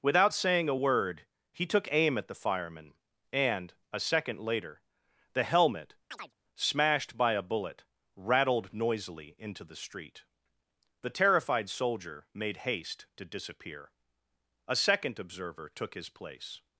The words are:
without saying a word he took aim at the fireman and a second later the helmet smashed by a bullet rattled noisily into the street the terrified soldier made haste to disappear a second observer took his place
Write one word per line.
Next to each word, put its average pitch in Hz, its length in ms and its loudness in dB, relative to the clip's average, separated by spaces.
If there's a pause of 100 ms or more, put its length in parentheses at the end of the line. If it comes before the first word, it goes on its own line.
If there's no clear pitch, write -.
without 175 300 6
saying 175 340 2
a 139 80 2
word 120 500 2 (280)
he 175 160 -4
took 208 240 2
aim 151 260 4
at 101 120 -4
the 98 60 -10
fireman 85 580 -4 (400)
and 117 400 0 (180)
a 107 80 -4
second 139 400 -2
later 104 420 -4 (520)
the 127 100 2
helmet 127 520 2 (600)
smashed 147 640 0
by 117 160 4
a 101 100 0
bullet 92 420 -4 (320)
rattled 120 560 2
noisily 101 680 -2
into 101 260 -10
the 78 120 -16
street - 460 -12 (800)
the 123 80 -4
terrified 156 580 4
soldier 95 640 -4
made 104 360 -4
haste 90 360 -6 (120)
to 98 80 -12
disappear 80 640 -12 (760)
a 123 100 0
second 151 420 0
observer 87 500 -10
took - 260 -8
his 87 140 -10
place - 520 -14 (200)